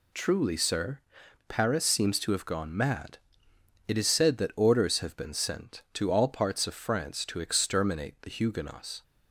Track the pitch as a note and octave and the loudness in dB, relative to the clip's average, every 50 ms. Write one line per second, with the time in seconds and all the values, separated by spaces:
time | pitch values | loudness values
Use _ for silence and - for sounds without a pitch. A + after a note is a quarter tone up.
0 | _ _ _ - - - F3+ G3 A2+ F#2 E2+ - - - - E2 E2+ A2+ C#3+ - | _ _ _ -2 0 2 2 4 2 0 2 0 0 0 0 0 -2 -4 -6 -8
1 | _ _ _ - - - - _ _ _ - - A2 A2+ C3+ D#3+ - - - - | _ _ _ -20 -20 -20 -20 _ _ _ 0 2 2 2 2 0 2 0 2 4
2 | G#2+ G2+ G2 - - - G2+ F#2 - - F2+ D#2+ D#2 D#2 E2 F#2+ B2 C#3 B2 - | 2 2 2 0 0 0 -2 -2 -2 -4 -6 -6 -6 -6 -2 0 0 0 0 -4
3 | C#2 - - - _ _ _ _ _ _ _ _ _ _ _ _ _ - G#2 A2 | -8 -14 -18 -20 _ _ _ _ _ _ _ _ _ _ _ _ _ -2 -2 0
4 | G#2 - - - D#3+ D#3+ C3+ - - - - - G#2+ A2+ A#2+ B2 G2 E2 - - | 2 2 2 4 4 2 4 2 -2 -4 2 4 6 6 6 6 4 2 0 -2
5 | - D#2+ - - C2+ - C#2+ - - - D2 - - - - - _ _ _ - | -4 -6 -8 -8 -10 -8 -4 -4 -4 -4 -4 -8 -12 -16 -18 -20 _ _ _ -2
6 | G#2+ F2+ F2+ G#2 B2 C#3 - - G#2+ G2 G2 - - - - - - - A2+ F#2+ | 0 4 4 4 4 4 2 0 0 0 0 -2 -4 -4 -4 -8 -4 -2 -2 -2
7 | D2 D2 - - - - - F2+ E2 - - - - - - F#2+ G2+ G2+ F2 D#2 | -2 -6 -6 -8 -8 -6 -6 -6 -4 0 0 0 2 2 2 2 2 2 0 -2
8 | D2 C2+ - _ - - - - A2+ A2+ G#2 - D2+ C#2+ C2 - - - - - | -6 -10 -10 _ -14 -14 -4 -2 -2 0 0 -4 -8 -8 -12 -14 -12 -12 -12 -12
9 | _ _ _ _ _ _ | _ _ _ _ _ _